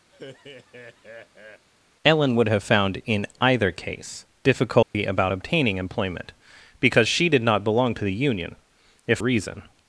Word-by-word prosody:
Ellen 145 -5 +4
would 120 -2 +2
have 105 -2 0
found 100 -5 +1
in 105 -4 -2
either 125 -6 +3
case - - -12 0.2
difficulty 105 -1 +1
about 95 -1 -1
obtaining 105 - -1
employment, 90 -1 -7 0.5
because 110 - +4
she 175 +1 +3
did 140 -6 +3
not 105 -3 +1
belong 115 +1 +1
to - - -7
the 100 - -2
union, 110 -6 -3 0.5
if - - +1
reason. 115 -2 -3
110 Hz, 130 wpm, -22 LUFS, 95-125 Hz, 0.5 s, Ellen